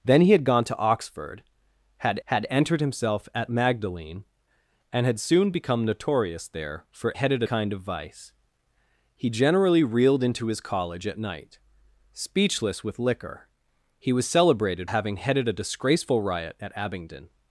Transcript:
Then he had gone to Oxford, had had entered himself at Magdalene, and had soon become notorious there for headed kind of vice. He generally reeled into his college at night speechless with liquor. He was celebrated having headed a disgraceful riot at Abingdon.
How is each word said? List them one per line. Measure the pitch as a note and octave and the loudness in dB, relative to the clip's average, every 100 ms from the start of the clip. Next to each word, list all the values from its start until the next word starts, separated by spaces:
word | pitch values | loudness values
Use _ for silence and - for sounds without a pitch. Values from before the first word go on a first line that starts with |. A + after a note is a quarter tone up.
Then | - C#3 | 6 6
he | F3 | 8
had | G3+ | 6
gone | C3 A#2+ | 6 2
to | A2+ B2+ | 0 -2
Oxford, | A2 A2+ - - D2 - _ _ _ _ _ _ | 0 0 -4 -12 -14 -14 _ _ _ _ _ _
had | A#2+ G#2 | -4 -4
had | - A2 G#2 | -2 -4 0
entered | C3 D3+ D#3+ | 0 0 0
himself | D3 - A2+ G#2 - | -2 -2 -2 -2 -4
at | A#2 A#2 | -8 -2
Magdalene, | A#2 B2 A#2+ G#2 F2 D#2 F2+ - _ _ _ _ _ _ | 2 2 0 -4 -8 -12 -14 -16 _ _ _ _ _ _
and | B2 B2 | -2 0
had | A2 | -2
soon | - E3+ G3+ | 2 4 4
become | F3 - A#2+ | -2 -2 0
notorious | A2 G#2+ - C#3 G2 E2 - | 0 -2 0 0 0 -6 -10
there | E2 D2+ D2+ _ | -10 -8 -10 _
for | - - | -6 -6
headed | - C3+ C3 | -2 0 0
kind | A2+ A#2 G#2 | 0 0 -2
of | G2 | -4
vice. | F#2 E2+ D#2 - - _ _ _ _ _ _ _ _ | -6 -8 -10 -18 -20 _ _ _ _ _ _ _ _
He | _ B2+ | _ -4
generally | A2+ C#3 F#3 F#3+ E3+ | 2 2 4 4 4
reeled | C3+ A#2 B2+ C#3 | 4 4 4 4
into | B2 A2+ A2+ | 0 -2 -4
his | A2 | -6
college | - G2 F2 F2 G2+ | -4 -4 -4 -6 -8
at | G2 | -8
night | G#2+ D#2 - - _ _ _ _ _ - | -8 -10 -14 -20 _ _ _ _ _ -14
speechless | - F#3+ G3+ - A2 F#2 | -4 0 0 0 -4 -4
with | G#2+ - | -8 -4
liquor. | B2 A#2 - - _ _ _ _ _ _ | -2 -2 -8 -16 _ _ _ _ _ _
He | - | -2
was | B2+ | 0
celebrated | A#2+ E3+ F3 A#2 G#2 F2+ | 2 4 4 4 0 -2
having | F2+ A2 G#2 G2 | -2 -2 -2 -4
headed | G2+ C3+ A#2+ | -2 0 0
a | |
disgraceful | F#2+ G2 - C3 D#3+ - B2 | -4 -8 -4 0 0 2 0
riot | G2 F2 E2 - | 0 -4 -6 -10
at | G2+ - | -12 -8
Abingdon. | G2+ F#2 E2 D2+ - _ _ | -6 -8 -12 -16 -18 _ _